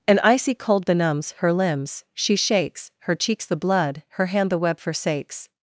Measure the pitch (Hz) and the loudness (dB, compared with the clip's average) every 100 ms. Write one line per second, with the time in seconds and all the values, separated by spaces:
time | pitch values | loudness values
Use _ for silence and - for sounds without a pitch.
0 | - 202 208 262 - 254 - 202 180 175 | 4 4 6 4 0 -4 0 0 2 2
1 | 165 147 - - 175 175 190 143 135 - | 2 -2 -6 -2 0 2 0 -2 -6 -12
2 | _ - - 202 - 208 147 - - _ | _ -6 0 0 2 0 -2 -8 -20 _
3 | - 165 - 220 - 160 180 190 151 143 | -4 -2 -2 -4 -4 -4 0 0 0 -4
4 | _ - 185 202 196 175 170 165 - 156 | _ -4 -2 0 0 0 0 -2 -6 -4
5 | 180 147 - - - _ | -4 -4 -6 -16 -18 _